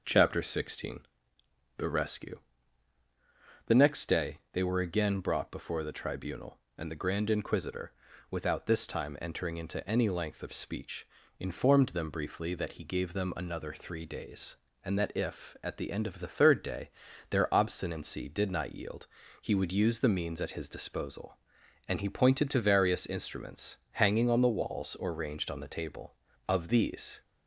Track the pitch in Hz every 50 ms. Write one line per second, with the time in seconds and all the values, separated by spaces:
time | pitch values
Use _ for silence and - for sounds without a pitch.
0 | _ - - 101 87 - - 87 82 - - 80 - - - - - 52 60 -
1 | - _ _ _ _ _ _ _ _ _ _ _ _ _ _ - - 82 73 78
2 | 78 - - - - - - - _ _ _ _ _ _ _ _ _ _ _ _
3 | _ _ _ _ _ _ _ _ - - - - _ - 117 123 139 147 - -
4 | - - 92 82 76 73 73 - _ _ - 90 92 90 92 92 90 85 80 104
5 | 104 104 98 95 90 92 82 76 - - - - - - 85 80 78 76 71 -
6 | - 76 71 69 67 73 67 58 57 57 - _ _ _ _ - 85 78 82 82
7 | - 92 98 101 107 104 110 107 104 - - 95 78 - - - - - _ _
8 | _ - - - - _ - 90 - 92 82 - - - 113 - - - - 85
9 | 76 73 71 - - 82 78 - 90 85 82 85 82 80 - 80 - - 107 120
10 | 120 104 90 87 82 78 - - - 73 - - - - 82 64 - - - -
11 | - _ _ - _ _ _ _ 95 92 - - - 131 143 139 131 - - 87
12 | 82 80 - 80 76 71 - - 82 85 90 82 82 - - - 82 80 92 90
13 | 92 87 85 98 92 92 - - 90 85 85 80 78 78 - - - - 87 82
14 | 82 78 73 71 82 - - - - - - _ _ _ _ _ _ 92 101 98
15 | 104 - - 95 95 80 - - - - - - - 90 - - 95 - 87 104
16 | 107 101 - - 87 85 - - 143 156 139 110 - 69 62 64 69 - _ -
17 | - - - - - _ - 98 95 - - 101 107 - - - - 87 85 78
18 | 76 - - - 64 69 80 101 104 98 92 80 71 - - - - - - -
19 | - _ - - - - - - - - 104 98 95 85 92 101 104 113 117 -
20 | - 120 98 90 85 85 82 82 87 - - 85 73 - - - - - - 82
21 | 76 69 - - - - - _ _ _ _ _ - - _ _ _ - 95 82
22 | 98 98 - - 127 131 131 - 151 135 - 127 101 104 101 98 95 92 90 -
23 | - - 90 - - - - 64 55 - - - - - - _ _ _ - -
24 | 107 101 104 113 120 120 120 123 123 123 113 90 80 - - 71 73 - - -
25 | - 90 82 80 80 73 76 78 - - 73 71 73 71 - 85 82 76 - 55
26 | - - _ _ _ _ _ _ _ - 95 90 82 82 120 117 95 60 - -
27 | - - - - _ _ _ _ _